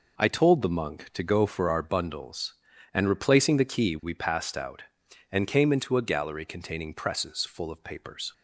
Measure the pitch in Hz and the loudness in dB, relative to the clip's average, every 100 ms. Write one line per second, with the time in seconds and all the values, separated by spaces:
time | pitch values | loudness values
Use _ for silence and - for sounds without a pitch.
0 | _ - 107 - 170 170 95 85 76 78 | _ 0 0 6 6 6 4 0 -4 -8
1 | - - 87 104 104 - 87 80 78 95 | -12 -8 0 2 2 2 0 0 0 -2
2 | 85 76 64 - - _ _ - - - | -2 -8 -12 -10 -10 _ _ -20 -4 0
3 | 98 95 - 135 147 147 127 - 107 78 | 2 2 6 6 6 2 0 0 0 0
4 | 85 82 - 82 - - 65 67 - _ | -6 -6 -4 -4 -4 -8 -10 -12 -20 _
5 | _ - _ 98 98 139 147 139 - 127 | _ -20 _ -4 0 2 4 2 2 -2
6 | 113 73 76 78 76 85 - 82 80 78 | 0 -2 -2 -8 -10 -12 -8 -8 -8 -6
7 | 101 80 82 - - - 80 78 - 78 | -6 -6 -8 -8 -10 -8 -10 -10 -14 -14
8 | - - - _ | -14 -14 -14 _